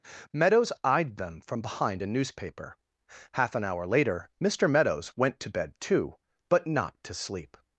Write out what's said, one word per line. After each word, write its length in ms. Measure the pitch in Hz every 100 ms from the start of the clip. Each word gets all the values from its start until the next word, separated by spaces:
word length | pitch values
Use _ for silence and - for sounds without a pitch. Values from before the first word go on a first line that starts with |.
| - - -
Meadows 400 | 147 175 226 233 -
eyed 340 | 131 143 156 101
them 240 | 90 82
from 200 | - 120
behind 420 | 113 - 123 95
a 40 | 98
newspaper. 720 | 123 135 - 90 - 80 - _ _ _ - -
Half 200 | - 123
an 120 | 120 101
hour 200 | 87 87
later 440 | 123 131 87 - _
Mister 260 | 196 - 175
Meadows 460 | 143 151 76 - -
went 240 | 131 -
to 80 | -
bed, 240 | 98 78 _
too 380 | - 180 71 - _ _ _
but 180 | 175 160
not 300 | 147 90 _
to 100 | -
sleep. 440 | 95 - 95 73 - _